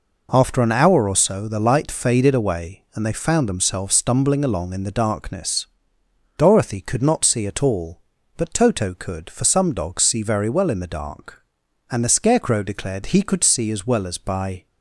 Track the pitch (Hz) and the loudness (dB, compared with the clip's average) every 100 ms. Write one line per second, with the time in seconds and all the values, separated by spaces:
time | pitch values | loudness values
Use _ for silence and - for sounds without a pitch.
0 | _ _ - 131 131 - 113 113 165 175 | _ _ 0 2 4 2 2 4 4 4
1 | 101 95 - 98 107 107 110 143 - - | 2 0 -2 -4 -6 0 2 2 0 -4
2 | 127 123 135 135 101 85 85 - _ - | 2 4 4 2 -2 -4 -8 -16 _ -6
3 | 101 90 - 160 113 90 - 95 98 - | -4 -2 0 0 0 -2 -2 -2 -2 0
4 | - 127 139 143 139 92 87 92 98 107 | 2 2 2 0 0 -2 -4 -6 -4 -2
5 | 110 101 - 95 80 - - _ _ _ | -2 -2 -8 -10 -6 -6 -8 _ _ _
6 | _ _ _ - 156 214 - 98 - 117 | _ _ _ 2 6 6 2 -6 -6 0
7 | 139 160 - 120 101 - 139 101 82 85 | 0 2 2 0 -4 0 0 0 -6 -14
8 | _ _ _ - 170 - 233 - 98 90 | _ _ _ -8 -4 4 2 2 -6 -6
9 | - 82 82 - - 185 185 98 80 - | -10 -10 -12 -4 0 2 0 -2 -6 -2
10 | - 117 107 104 107 147 190 101 85 80 | 0 0 0 0 0 0 0 -2 -4 -8
11 | 73 - - - _ _ _ _ _ 123 | -8 -12 -18 -20 _ _ _ _ _ -2
12 | 120 - 214 240 - 110 98 101 95 95 | 0 2 4 2 2 -2 -2 -6 -8 -8
13 | - 196 - 180 - - 110 107 101 117 | 0 0 2 0 2 0 -2 -4 0 -2
14 | 90 - - 95 95 90 _ _ | -2 -6 -4 -4 -4 -8 _ _